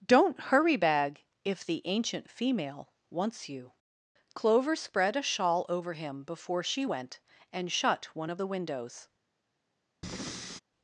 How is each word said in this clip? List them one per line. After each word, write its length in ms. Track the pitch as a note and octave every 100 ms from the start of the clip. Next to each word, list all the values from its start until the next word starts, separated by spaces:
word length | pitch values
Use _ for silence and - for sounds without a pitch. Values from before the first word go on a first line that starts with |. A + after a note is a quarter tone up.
Don't 340 | - B3+ F#4 -
hurry 360 | - C4+ E4
bag 480 | B3+ E3+ D3 C#3+ D3 _ _
if 200 | - F#3+
the 160 | - E3
ancient 440 | - G#3 A3+ E3 -
female 640 | - B3 A#3 C#3+ C#3+ C3+ _ _
wants 380 | D3+ G#3+ - -
you." 220 | C3+ B2 _ _ _ _ _ _
Clover 420 | - A3 A3+ C4+
spread 400 | D#4+ - G3+ F#3+
a 60 | B3+
shawl 440 | C4+ - F3+ F3 -
over 240 | F3+ F3
him 300 | D#3 D#3 C#3
before 400 | C#3 E3 - F3+
she 220 | E3+ -
went 360 | C4+ C#3 B2+ - _ _ _
and 200 | F3+ F3+
shut 440 | - B3+ F#3 -
one 160 | D#3+ D#3+
of 100 | F3
the 100 | G3
windows. 600 | F#3+ E3 C3+ A#2+ - - _ _ _ _ _ _ _ _ _ - - - - - - _ _